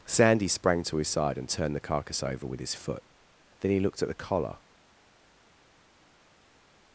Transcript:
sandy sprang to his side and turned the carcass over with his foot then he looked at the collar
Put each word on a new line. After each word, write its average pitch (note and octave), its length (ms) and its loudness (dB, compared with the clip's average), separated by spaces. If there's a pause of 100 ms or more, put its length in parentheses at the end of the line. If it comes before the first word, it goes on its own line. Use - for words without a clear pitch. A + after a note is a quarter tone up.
sandy A2+ 420 6
sprang F2 380 2
to - 120 -4
his D2+ 100 0
side C#2+ 300 0
and C2 100 -8
turned D2 280 -2
the C#2+ 40 -4
carcass - 440 -4
over C2+ 240 -4
with B1+ 120 -6
his B1+ 160 -6
foot - 280 -8 (580)
then G2 100 0
he G2 80 4
looked F#2+ 220 0
at - 80 -2
the - 60 -6
collar D2 420 -2 (2250)